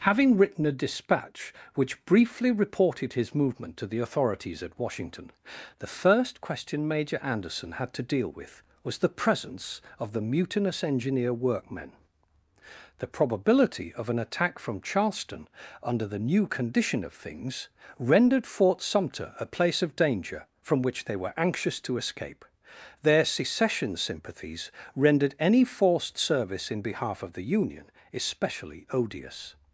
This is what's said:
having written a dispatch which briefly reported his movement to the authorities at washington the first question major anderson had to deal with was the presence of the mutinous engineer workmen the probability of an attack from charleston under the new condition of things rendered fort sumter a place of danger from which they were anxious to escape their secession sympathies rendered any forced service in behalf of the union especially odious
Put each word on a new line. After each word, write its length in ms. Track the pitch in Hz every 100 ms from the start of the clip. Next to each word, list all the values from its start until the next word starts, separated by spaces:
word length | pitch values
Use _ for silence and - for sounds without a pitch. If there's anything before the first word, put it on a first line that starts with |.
having 380 | 196 214 277 208
written 260 | 196 -
a 60 | 151
dispatch 800 | 135 147 - - 160 - - - - -
which 280 | - 135 -
briefly 440 | - 202 233 - 247
reported 640 | 214 202 - 185 - 131
his 220 | 127 113
movement 420 | 147 139 - 101 90
to 100 | 104
the 120 | 113
authorities 640 | 117 156 123 98 - 80
at 160 | 87 -
washington 520 | 120 - 82 - 87 _ - - - _
the 140 | -
first 480 | - 180 220 254 -
question 480 | - 143 - 147 151
major 300 | 156 147 156
anderson 500 | 139 113 85 - 85
had 200 | 80 127
to 100 | -
deal 300 | 123 139 95
with 300 | - - - _ _
was 140 | - -
the 180 | 180
presence 680 | - - 190 151 - - - - -
of 160 | 113
the 80 | 110
mutinous 600 | 107 147 185 208 196 -
engineer 520 | 165 131 127 135 123
workmen 580 | 120 127 104 - 90 71 _ _ _ _ _ _ _ - - - _
the 120 | -
probability 800 | - 143 107 104 262 247 - -
of 160 | - 113
an 100 | 117
attack 400 | 110 - 175 -
from 220 | - 101
charleston 680 | - 196 214 - - 73 78 - - -
under 240 | 120 120 107
the 180 | 101
new 220 | 113 175 202
condition 580 | - 120 240 - 127
of 80 | 80
things 560 | - - 76 127 - - _ - -
rendered 480 | 123 175 247 262 -
fort 340 | - 185 175
sumter 540 | - 208 185 - - -
a 60 |
place 380 | 113 - 175 -
of 140 | 170 -
danger 500 | 156 107 82 78 - _
from 180 | - 139
which 240 | 127 -
they 120 | - 101
were 220 | 92 -
anxious 400 | 175 - 170 -
to 160 | - 123
escape 480 | - - - - - _ _ - - -
their 240 | 156 156 143
secession 720 | - 131 - 220 - 113 87
sympathies 760 | - 82 - - 80 82 - - - -
rendered 400 | 147 147 139 -
any 240 | 160 247
forced 540 | 247 - 190 165 - -
service 540 | - 143 98 95 -
in 100 | 110
behalf 420 | 107 98 117 98
of 120 | -
the 100 | -
union 460 | 101 208 143 73 - _ _
especially 720 | - - - - - 80 78 -
odious 640 | 131 113 73 - - - - _